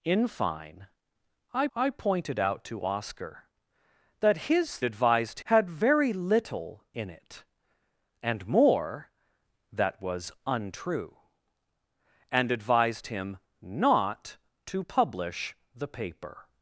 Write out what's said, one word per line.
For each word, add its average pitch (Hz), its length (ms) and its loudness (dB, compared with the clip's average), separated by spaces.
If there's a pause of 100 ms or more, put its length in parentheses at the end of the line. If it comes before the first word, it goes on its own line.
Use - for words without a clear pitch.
In 196 240 2
fine, 80 600 -4 (640)
I 269 220 0
I 262 140 0
pointed 180 500 -2
out 98 260 0
to 101 200 -6
Oscar 95 640 -6 (720)
that 208 280 2
his 330 340 0
advised 117 600 2
had 220 240 4
very 247 440 2
little 175 720 -2 (100)
in 104 160 -6
it, - 340 -20 (800)
and 110 240 -4
more 135 640 2 (600)
that 101 300 0
was 90 300 -4 (160)
untrue, 113 680 -4 (1120)
and 127 200 2
advised 117 560 2
him 98 300 -6 (240)
not 110 760 -2 (280)
to 190 180 -6
publish 147 760 -2 (180)
the 131 140 -8
paper. - 600 -10 (140)